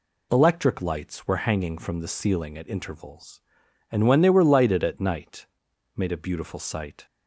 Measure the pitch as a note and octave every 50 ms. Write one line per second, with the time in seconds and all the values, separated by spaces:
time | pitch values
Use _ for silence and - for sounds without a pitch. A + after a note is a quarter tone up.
0 | _ _ _ _ _ _ B2+ B2+ D3 F3 E3+ E3+ - C3+ G#2+ - F2+ F2 D#2 D2+
1 | D2+ _ - - - - F#2+ F2 - A#2 G#2+ G2 F#2 E2 E2 D#2+ - - F2 E2+
2 | E2 D#2+ - - - G#2 G2 E2+ D#2+ D2+ D2+ D2+ - - G#2+ F#2 - - - -
3 | - D2 D2 - - - - _ _ _ _ _ _ _ _ _ _ _ - G#2
4 | G#2+ A#2+ C3 D3+ F3 F#3 F#3 F#3+ F3 D3+ C#3+ C3+ B2+ A2 F#2+ E2+ E2+ E2+ D#2+ -
5 | F#2+ F#2+ E2+ D2 - _ - - - _ _ _ _ _ _ _ _ _ _ -
6 | F#2+ F2 F2 E2 E2 F#2 F2+ D#2+ D#2+ - - D#2 - - - E2+ D2+ D2 - -
7 | - _ _ _ _